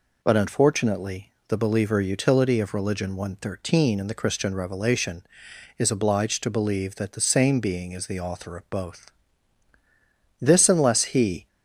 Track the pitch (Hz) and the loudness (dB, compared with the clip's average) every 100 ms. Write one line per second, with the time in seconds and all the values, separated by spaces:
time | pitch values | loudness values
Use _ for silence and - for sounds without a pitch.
0 | _ _ - 107 98 - 143 147 117 92 | _ _ 2 2 2 2 2 4 -2 -2
1 | 98 95 - _ _ 107 110 110 107 104 | -6 -10 -14 _ _ -2 0 2 2 0
2 | 95 98 - 131 131 120 104 104 101 101 | 0 0 2 4 4 0 0 -2 -4 -4
3 | 98 95 98 95 107 - - 165 143 101 | -4 -6 -8 -8 -10 -10 0 2 2 0
4 | 98 - 107 - 104 95 92 95 110 123 | -4 -4 -4 -2 -4 -4 -6 -4 -2 0
5 | - 87 _ - - - - - 113 101 | -2 -8 _ -20 -20 -20 -20 -4 -2 0
6 | 107 101 107 - 123 110 107 98 95 - | 0 0 0 -4 -4 -2 -2 -2 -4 -6
7 | 98 - - 139 131 135 104 90 90 90 | -10 -4 0 2 2 2 0 -4 -6 -10
8 | - 92 90 87 - 87 _ 101 90 - | -8 -6 -6 -8 -10 -14 _ -8 -6 -12
9 | - _ _ _ _ _ _ _ _ _ | -20 _ _ _ _ _ _ _ _ _
10 | _ _ _ _ 123 175 - 175 131 110 | _ _ _ _ 4 6 6 4 4 2
11 | - 135 107 82 _ _ | 2 2 2 -2 _ _